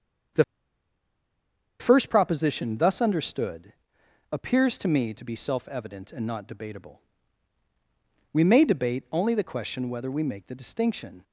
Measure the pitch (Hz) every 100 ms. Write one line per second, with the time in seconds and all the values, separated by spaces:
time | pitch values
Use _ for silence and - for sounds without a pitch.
0 | _ _ _ - 147 _ _ _ _ _
1 | _ _ _ _ _ _ _ _ - 262
2 | - 214 175 156 156 - 120 107 170 -
3 | 233 175 - - 107 82 95 _ _ _
4 | _ _ _ - - 254 262 - 185 147
5 | 117 107 117 113 - 131 - 135 107 95
6 | 95 147 110 110 101 104 110 101 87 -
7 | _ _ _ _ _ _ _ _ _ _
8 | _ _ _ 151 170 240 294 147 123 127
9 | _ 160 214 226 175 123 104 - 123 120
10 | 131 143 156 101 - 127 123 - 233 -
11 | - 90 _